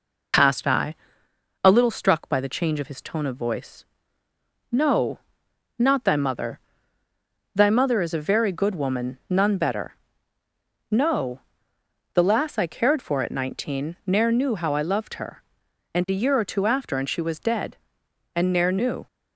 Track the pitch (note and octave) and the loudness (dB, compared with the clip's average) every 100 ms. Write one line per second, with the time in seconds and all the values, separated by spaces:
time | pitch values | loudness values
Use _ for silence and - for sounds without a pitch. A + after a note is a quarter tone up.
0 | _ _ _ - C#3 - C#3 C3+ C#3+ - | _ _ _ 2 2 2 -2 -2 -4 -10
1 | _ _ _ _ _ _ F#3+ G#3+ A#3+ - | _ _ _ _ _ _ 4 6 2 0
2 | - D#3+ - C#3 C3+ - E3 D3+ C#3 C#3+ | 2 0 0 -4 -4 -4 -2 -2 -6 -10
3 | - D#3+ C#3+ C3 A#2+ A2+ - - _ _ | -8 -4 -4 -4 -4 -4 -8 -20 _ _
4 | _ _ _ _ _ _ _ A#3+ D4+ F#3 | _ _ _ _ _ _ _ 0 2 2
5 | B2 C3 _ _ _ _ _ - B3 C#4 | 0 -6 _ _ _ _ _ 0 2 4
6 | - D3 C#3 B2+ A#2+ - _ _ _ _ | 2 2 0 -2 -6 -8 _ _ _ _
7 | _ _ _ _ _ F#3+ G#3 A3 C4 A#3 | _ _ _ _ _ 2 4 4 2 0
8 | E3+ D#3+ D#3 G#3+ A3 E3+ G3+ F3+ C3+ B2+ | 0 -2 0 0 0 0 -2 0 -2 -2
9 | B2 B2 _ F#3 G#3 F#3+ D3 G#2+ - _ | -4 -8 _ 0 2 2 0 -2 -8 _
10 | _ _ _ _ _ _ _ _ _ A3 | _ _ _ _ _ _ _ _ _ 0
11 | D#4 A3 C3 B2+ _ _ _ _ _ _ | 2 0 -4 -8 _ _ _ _ _ _
12 | _ - F3+ A3+ D4+ - E3+ - A#3+ D4+ | _ 2 4 2 0 -2 -4 0 0 0
13 | - C#3 B2+ C3+ C3 - - C3+ D3 F3 | 0 -2 -2 -4 -6 -6 -6 -4 -6 -6
14 | - G3 A#3 A#3 C#4 G3 D#3+ C#3+ D#3 G3+ | -2 0 2 2 0 -2 -2 -2 0 -2
15 | - - - - _ _ _ _ _ F3+ | -4 -10 -10 -12 _ _ _ _ _ -4
16 | F3+ F#3+ B3 C4+ G3+ - G3+ C4+ - C3+ | -2 -2 0 0 0 -2 0 -2 -2 -4
17 | C3+ - E3 D#3+ - A3+ D3 - _ _ | -2 -4 -4 -4 -2 -2 -6 -10 _ _
18 | _ _ _ F3 F3+ F3 F3+ F#3+ A#3+ - | _ _ _ -2 0 2 0 0 -2 -4
19 | - _ _ | -10 _ _